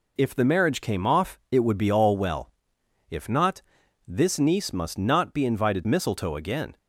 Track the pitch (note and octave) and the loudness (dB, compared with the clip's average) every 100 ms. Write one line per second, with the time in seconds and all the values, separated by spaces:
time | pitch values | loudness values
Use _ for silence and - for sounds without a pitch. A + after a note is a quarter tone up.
0 | _ - C3+ - B2+ F3 E3+ B2+ - G2 | _ -2 -2 2 2 4 2 0 -4 -2
1 | G2+ D#3+ F#3+ - _ C3 A#2 G2+ G#2 G#2 | 2 2 0 -8 _ 2 2 0 2 4
2 | G#2+ G2+ F#2+ D2 - _ _ _ _ _ | 4 4 -2 -4 -8 _ _ _ _ _
3 | _ D#2+ - B2+ F3+ - _ _ _ _ | _ -10 -2 0 0 -2 _ _ _ _
4 | - F2+ F#3 - D3 F#3+ - F#2 E2 - | -10 0 0 2 2 2 -2 -6 -6 -4
5 | G2+ D#3+ F3 D3+ B2+ A2 G#2+ F#2+ F#2+ E3 | 0 0 0 -2 -2 0 0 0 0 0
6 | A#2+ G2 F2+ D2+ D#2 C#3 A#2+ - | 0 -4 -4 -6 -6 -6 -8 -12